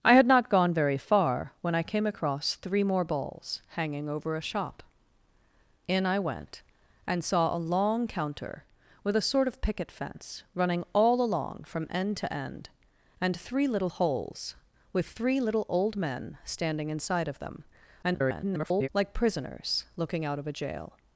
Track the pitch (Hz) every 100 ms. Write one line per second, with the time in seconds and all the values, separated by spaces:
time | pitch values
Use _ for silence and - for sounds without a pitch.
0 | - 254 247 262 233 196 175 165 147 139
1 | - 208 156 123 156 _ 175 165 165 214
2 | 214 - 151 139 - - 175 202 196 190
3 | 165 151 131 - - - _ - 160 147
4 | 147 147 156 156 - 208 156 - - _
5 | _ _ _ _ _ _ _ _ - 185
6 | 190 196 175 90 73 - _ _ _ _
7 | - 180 160 180 165 170 165 180 208 226
8 | 233 190 151 143 - - _ _ _ _
9 | 202 214 - 269 262 - - 208 - -
10 | 143 - - - - 180 180 175 - 208
11 | 226 247 240 170 - - - 165 160 180
12 | 196 202 - 147 135 - - _ _ _
13 | _ _ 185 170 - 262 277 214 185 -
14 | 170 123 - - - - _ _ _ 185
15 | - - 240 269 220 214 - 175 208 208
16 | 160 123 - 143 - - 165 156 151 156
17 | - 175 160 143 - - - - - -
18 | 180 180 131 87 196 175 156 185 135 202
19 | 196 - 233 175 127 - - - - -
20 | 160 170 151 143 147 143 143 - 156 -
21 | _